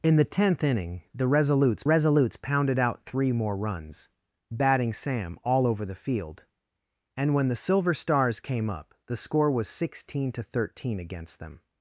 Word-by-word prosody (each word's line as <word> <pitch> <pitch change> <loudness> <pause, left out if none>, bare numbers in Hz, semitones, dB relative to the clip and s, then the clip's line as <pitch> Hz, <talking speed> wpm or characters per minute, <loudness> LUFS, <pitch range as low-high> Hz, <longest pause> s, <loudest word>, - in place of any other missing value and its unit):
In 160 0 +6
the 150 -1 +6
tenth 190 -6 +1
inning 90 - -1
the 130 - -1
Resolutes 140 -4 +3
Resolutes 150 -4 +4
pounded 140 -1 0
out 120 -2 +1
three 130 0 -1
more 110 -4 -1
runs, 85 -8 -6 0.4
batting 125 -2 +2
Sam 110 -10 -2
all 125 +1 +3
over 105 -3 -1
the 95 0 -9
field, 100 - -5 0.7
and 140 +2 +1
when 140 -2 +2
the 125 - 0
Silver 180 - +3
Stars 135 -7 +1
came 115 -5 -3
up 85 -8 -8
the 120 - -5
score 150 +7 +1
was 115 -6 0
sixteen 140 -5 -2
to 120 - -6
thirteen 115 0 -4
against 85 -1 -8
them. 80 -1 -15
125 Hz, 170 wpm, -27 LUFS, 105-140 Hz, 0.7 s, In